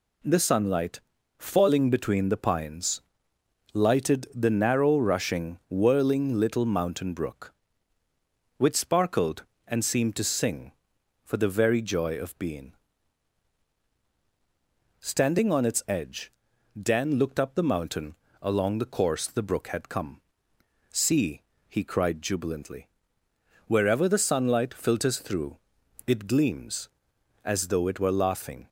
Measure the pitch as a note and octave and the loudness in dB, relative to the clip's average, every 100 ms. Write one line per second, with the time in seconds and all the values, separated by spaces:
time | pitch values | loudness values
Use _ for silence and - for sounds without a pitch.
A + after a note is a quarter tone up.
0 | _ _ D3+ F3 - A#2+ G2+ F2+ F2 - | _ _ 0 0 4 2 2 0 -2 -8
1 | _ _ _ _ - F#3+ G3 C#3+ C3+ B2 | _ _ _ _ 0 4 6 6 4 2
2 | - G2+ F#2+ G#2 - E2+ D#2 D#2+ - - | 0 0 0 0 0 -2 -4 -8 -6 -8
3 | _ _ _ _ _ _ _ G#2 G#2+ C3 | _ _ _ _ _ _ _ 2 4 4
4 | C3 C3+ B2 A#2+ A#2 G#2+ G#2+ C3 C#3+ D3+ | 2 0 0 -2 0 2 2 4 4 2
5 | G#2+ F#2 - F2+ E2 F2 _ F#2+ A2+ C#3 | 2 0 0 -4 -4 -12 _ 2 4 4
6 | C3+ C#3 C#3 A2+ A2 A#2+ A#2 F#2+ F2 E2+ | 2 0 0 0 0 0 0 0 -2 -4
7 | F#2+ E2 C#2+ - - _ _ _ _ _ | -8 -4 -6 -8 -20 _ _ _ _ _
8 | _ _ _ _ _ _ C#3+ - - E3+ | _ _ _ _ _ _ 0 0 0 0
9 | F3+ - E2 - - _ _ A#2 - B2 | 2 0 -2 -4 -14 _ _ -4 0 0
10 | A2+ G#2+ G#2+ - B2 D2 B1+ _ _ _ | 0 -2 -4 -2 -4 -4 -14 _ _ _
11 | _ _ - G#2+ G#2 F#2+ A2+ A#2 G#2 F#2 | _ _ -8 -2 0 2 2 2 0 -2
12 | E2 D#2+ F2+ - F2 D2 C2 _ _ _ | -2 -4 -8 -8 -8 -8 -16 _ _ _
13 | _ _ _ _ _ _ _ _ _ _ | _ _ _ _ _ _ _ _ _ _
14 | _ _ _ _ _ _ _ _ _ _ | _ _ _ _ _ _ _ _ _ _
15 | - - C#3 F3 A3 D3 A#2 - - F#2+ | -4 0 2 2 2 2 2 -2 -4 -4
16 | C#2 - - _ _ _ _ G#2+ G2+ A2+ | -4 -12 -16 _ _ _ _ -6 0 0
17 | D3 C3 C3+ - C3+ - E3 F2+ E2 - | 2 0 0 0 -2 0 0 0 -2 -6
18 | D2+ - _ _ G2 G2+ F#2+ G#2+ B2 - | -8 -14 _ _ -2 0 0 -2 -4 0
19 | F2+ D#2 - - G2+ E2+ - F2 - G2+ | 0 0 -4 -6 -2 -4 -4 -10 -6 -6
20 | D2+ - _ _ _ _ _ _ _ - | -6 -14 _ _ _ _ _ _ _ -4
21 | - E3 F2+ D2+ _ _ _ G#2+ G2 - | 0 2 0 -4 _ _ _ -6 -2 0
22 | F2 D#2+ - F#2 E2 D#2 C#2+ C2 - _ | 0 -2 -4 -4 -4 -8 -10 -16 -16 _
23 | _ _ _ _ _ _ - A2 G2+ A#2+ | _ _ _ _ _ _ 0 2 4 4
24 | F#3 G3+ - C#3 B2+ A#2+ B2 - - A#2 | 2 2 2 0 2 0 0 -2 0 2
25 | C3+ - - F#2+ C#2+ - _ _ _ - | 0 -2 -6 -4 -6 -10 _ _ _ -12
26 | - A2+ G2+ C3 D3 C#2+ D#2+ - - _ | -4 -2 0 0 2 -2 -10 -12 -12 _
27 | _ _ _ _ - G2+ F2+ F#2+ F2+ F#2 | _ _ _ _ -4 -4 0 0 0 0
28 | F#2+ F#2+ F#2+ F2+ - B1+ A#1+ | 0 2 0 -2 -10 -14 -16